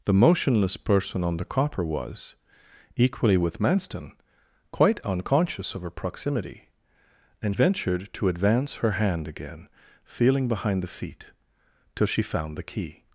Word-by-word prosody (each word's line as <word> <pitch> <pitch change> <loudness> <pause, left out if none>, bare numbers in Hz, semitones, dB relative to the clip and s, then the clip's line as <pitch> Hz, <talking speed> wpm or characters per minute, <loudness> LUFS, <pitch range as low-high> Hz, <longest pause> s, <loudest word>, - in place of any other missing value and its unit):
The 100 - +3
motionless 110 - +5
person 95 -2 +1
on 85 -1 -1
the 90 - -5
copper 135 - -1
was, 80 -2 -5 0.6
equally 120 -5 +3
with 85 -2 -1
Manston, 185 +1 0 0.6
quite 220 - +4
unconscious 100 - 0
of 95 - -7
her 85 - -7
proximity, 100 +5 -4 0.7
and 100 -2 -1
ventured 100 - +1
to 95 - 0
advance 105 +10 +1
her 115 -3 +1
hand 90 -6 0
again, 80 - -11 0.4
feeling 130 +1 +2
behind 100 -4 -1
the - - -4
feet, - - -11 0.6
till - - +2
she - - +1
found 75 0 -4
the - - -6
key. - - -8
100 Hz, 140 wpm, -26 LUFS, 90-130 Hz, 0.7 s, motionless